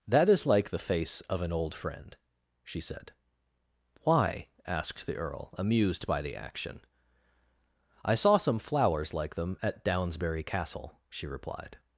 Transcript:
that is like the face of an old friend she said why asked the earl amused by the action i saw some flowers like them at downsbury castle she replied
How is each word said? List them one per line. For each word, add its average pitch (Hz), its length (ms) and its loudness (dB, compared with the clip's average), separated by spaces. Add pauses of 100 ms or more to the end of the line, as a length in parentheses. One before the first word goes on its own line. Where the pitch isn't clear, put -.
that 147 220 6
is 202 160 6
like 104 240 6
the 85 100 -4
face - 420 -2
of 92 200 -4
an 87 100 -2
old 82 240 -2
friend - 400 -8 (480)
she - 180 -8
said - 300 -10 (880)
why - 460 2 (180)
asked - 400 -4
the - 120 -4
earl - 400 -6
amused 104 500 2
by 73 140 0
the 71 140 -6
action - 460 -10 (1200)
i 110 100 4
saw 202 220 6
some 120 220 2
flowers 95 540 0
like 78 220 -4
them 87 260 -2
at - 220 -4
downsbury 85 600 -2
castle - 560 -4 (100)
she - 180 -10
replied - 520 -10 (180)